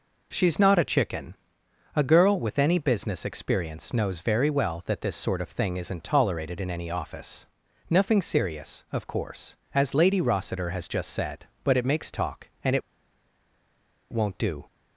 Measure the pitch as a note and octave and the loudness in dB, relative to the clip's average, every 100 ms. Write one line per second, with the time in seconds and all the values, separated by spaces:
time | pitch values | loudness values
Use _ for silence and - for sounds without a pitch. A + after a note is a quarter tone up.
0 | _ _ _ - F3+ D#3 G3 F#3+ - - | _ _ _ 0 2 4 4 4 4 2
1 | A2+ F#2 - - _ _ _ _ _ - | 0 -4 -8 -16 _ _ _ _ _ -2
2 | C3+ E3 F#3+ G3 A2+ - C#3+ F3 D3 A2+ | 4 6 6 2 0 0 2 2 2 0
3 | - F2+ G2+ - - G#2+ E2 D#2+ - A#2 | 0 -4 -4 -6 -2 -2 -2 -8 -4 0
4 | G#2 F2+ - A2 D3 C#3+ G2 E2 - G#2 | 0 -2 0 0 2 0 -2 -4 -4 -2
5 | G#2+ - - F2+ F2 - G2+ F2+ F2 F2+ | -2 -2 -2 -2 -2 -2 -2 -2 -4 -6
6 | - D3 A2 E2 D#2+ F2 F#2 F2 E2+ F2 | 0 2 2 0 -4 -4 -4 -4 -4 -6
7 | D#2+ D#2 - - - _ _ _ - E3 | -6 -8 -8 -8 -10 _ _ _ 0 0
8 | G3 G#3+ - D3 F#2+ D2+ - - _ B2+ | 2 0 2 0 0 -4 -10 -12 _ -6
9 | - G#2 - - - - _ C#3 C#3+ C#3 | -4 -6 -4 -8 -12 -14 _ -2 0 4
10 | F#3 F#3+ B2+ G2 - - F2 F2+ - G2 | 4 4 2 0 -2 -4 -2 -4 -4 -4
11 | - - D#2 D2 - _ - B2+ B2 D#3 | -2 -2 -4 -6 -18 _ 0 2 2 -2
12 | - - E2 - - _ C3+ C3 _ _ | -2 -2 -4 -4 -20 _ -2 -2 _ _
13 | _ _ _ _ _ _ _ _ _ _ | _ _ _ _ _ _ _ _ _ _
14 | _ A2+ G#2 - G#2 D2 - _ _ | _ -2 -2 0 -2 -2 -10 _ _